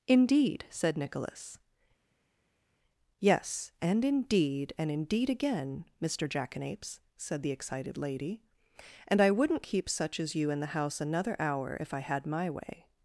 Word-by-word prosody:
'Indeed!' 255 +2 +6
said 165 -2 0
Nicholas. 140 -3 -6 1.6
'Yes; - - +3
and 195 +8 +3
indeed 190 - +2
and 160 -1 -1
indeed 185 - 0
again, 215 - -2 0.2
Mister 160 -1 -1
Jackanapes,' 125 - -6 0.2
said 150 - -5
the 145 - -1
excited 130 -1 -6
lady; 145 +10 -5 0.7
'and 200 +1 +5
I 200 -1 +9
wouldn't 290 - +3
keep 190 -4 -2
such 155 0 -1
as 155 -2 -3
you 150 -2 +1
in 145 0 -1
the 150 - -2
house 145 0 -2
another 170 +8 -1
hour, 140 -4 -1
if 155 -2 -6
I 140 - -3
had 140 -1 -3
my 165 +4 -1
way. 145 - -11
155 Hz, 145 wpm, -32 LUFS, 145-205 Hz, 1.6 s, I